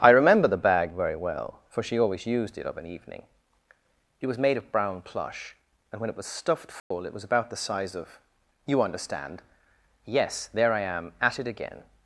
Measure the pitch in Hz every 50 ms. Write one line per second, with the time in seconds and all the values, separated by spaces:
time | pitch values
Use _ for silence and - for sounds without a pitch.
0 | - 120 123 131 143 165 208 220 170 101 98 87 - 101 90 87 87 82 85 90
1 | 90 80 80 80 90 87 80 67 57 - - - _ _ - 120 110 - 117 117
2 | 120 101 95 90 - 113 120 120 113 98 - - 67 69 - - 80 85 87 -
3 | _ - 50 - - _ _ _ _ _ _ _ _ _ _ _ _ _ _ _
4 | _ _ _ _ - 131 123 120 135 139 135 120 104 - - 107 104 101 92 90
5 | 90 - - 107 78 - - - - - - _ _ _ _ _ _ _ - 107
6 | 113 110 - - 98 - - - - - 160 - - - - - _ _ 92 87
7 | 90 87 - 104 98 - 120 120 113 - 107 - - - 107 98 98 92 90 90
8 | 80 - - - _ _ _ _ _ _ _ _ _ - 139 131 110 95 80 -
9 | - - 101 76 69 69 87 - - _ _ _ _ _ _ _ _ _ _ _
10 | _ - 110 139 107 - - - - - - 107 117 117 113 107 98 92 87 85
11 | 85 85 - _ 120 120 - - 127 120 107 - 73 - - - - _ _ _
12 | _